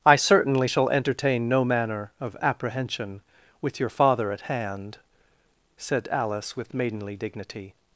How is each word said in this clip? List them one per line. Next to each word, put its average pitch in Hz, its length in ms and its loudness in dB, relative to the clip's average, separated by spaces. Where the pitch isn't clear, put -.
"I 147 100 10
certainly 139 520 4
shall 131 240 2
entertain 131 600 0
no 131 160 4
manner 113 460 0
of 120 200 -8
apprehension, 123 800 -4
with - 180 -4
your 123 100 0
father 117 440 2
at 101 100 -6
hand," 101 580 -6
said 123 320 -4
Alice 107 440 -2
with 123 200 -10
maidenly 107 420 -4
dignity. 101 600 -10